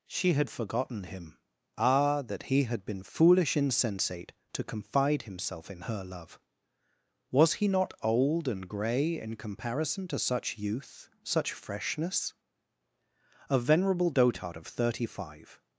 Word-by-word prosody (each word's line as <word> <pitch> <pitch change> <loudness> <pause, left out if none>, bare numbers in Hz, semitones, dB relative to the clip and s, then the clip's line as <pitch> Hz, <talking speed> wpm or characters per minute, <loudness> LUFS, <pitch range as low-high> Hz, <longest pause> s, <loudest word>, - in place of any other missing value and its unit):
"She 180 -2 +1
had 145 -1 +1
forgotten 115 -1 -3
him. 90 -3 -12 0.4
Ah, 145 +3 +4
that 100 -6 -7
he 135 +1 +3
had 115 -6 -4
been 95 -3 -6
foolish 170 - +5
insensate 115 - 0 0.2
to - - -3
confide 140 +7 0
himself 95 -4 -7
in 90 -3 -12
her 105 +1 -5
love! 90 -3 -12 0.9
Was 150 +5 +6
he 210 - 0
not 190 -1 +1
old 135 +8 +2
and 95 -7 -4
grey 125 - -1
in 110 0 -7
comparison 125 - -4
to - - -3
such 125 -3 -1
youth 105 +5 -6
such - - 0
freshness 155 - -3 1.2
a 135 -2 +4
venerable 175 +6 +3
dotard 125 - +2
of 80 - -12
thirty 120 0 -1
five? - - -12
120 Hz, 135 wpm, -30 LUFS, 100-150 Hz, 1.2 s, Was